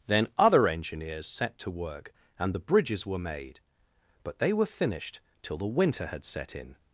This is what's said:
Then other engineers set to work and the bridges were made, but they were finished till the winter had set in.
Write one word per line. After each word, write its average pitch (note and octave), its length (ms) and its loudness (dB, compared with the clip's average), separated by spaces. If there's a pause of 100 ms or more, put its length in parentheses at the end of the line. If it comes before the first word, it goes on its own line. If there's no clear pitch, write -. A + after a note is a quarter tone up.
Then G#2+ 200 4 (100)
other F3 300 8
engineers D#2+ 600 -4
set - 320 -4
to - 100 -6
work E2 440 -10 (260)
and F2+ 140 0
the F2+ 80 -2
bridges D3+ 460 2
were F#2+ 120 -4
made, D2+ 420 -8 (640)
but - 140 -10
they E3+ 140 2
were G#3+ 140 2
finished - 540 -4 (220)
till F2+ 160 -6
the G2 80 -2
winter B2 420 0
had C#2 160 -8
set - 320 -6
in. C2 200 -12 (180)